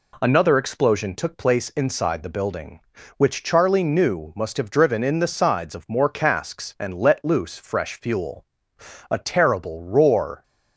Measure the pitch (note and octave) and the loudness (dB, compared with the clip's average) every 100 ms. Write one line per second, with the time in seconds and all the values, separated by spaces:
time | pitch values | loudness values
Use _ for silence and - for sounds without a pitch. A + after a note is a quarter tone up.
0 | _ - B2 D3 F3+ C3+ - - B2+ G#2 | _ -2 2 4 4 2 0 0 2 2
1 | G2+ F#2 E3+ - B2+ B2 - - C3 - | -2 -4 -8 -2 0 0 -2 -4 -4 -2
2 | F2 E2 E2+ G2 G2+ F2 D2 D#2+ _ - | -4 -4 -6 -4 -4 -6 -12 -18 _ -20
3 | - _ C3+ - - E3+ F#3 F#3+ E3 D#3 | -20 _ 0 0 0 2 4 2 2 2
4 | D#3 F2 D#2 G2+ G#2+ - G#2+ C#3 D#3 A2 | 0 -2 -10 -8 -6 -4 -2 2 2 2
5 | B2+ D#3+ E3+ - E3+ F#2+ E2+ F2 - A#2 | -2 -2 -2 0 0 0 -4 -14 -6 -2
6 | C#3+ - D3+ F#2+ - - - _ G2+ F2+ | -2 2 0 0 -6 -14 -16 _ -10 0
7 | B2 - D3 C#3 E2 - - G#2 D#2+ - | 2 2 0 -2 -2 -12 -6 -4 -4 -8
8 | A#2 G#2+ D#2 - _ _ _ _ - - | -4 -4 -4 -10 _ _ _ _ -20 -20
9 | - - - F3+ D#3 G2 F2 D#2+ F2 A#2 | -6 -6 -2 2 2 2 -4 -12 0 4
10 | D3+ G#2+ D#2 - _ _ _ | 4 4 -2 -10 _ _ _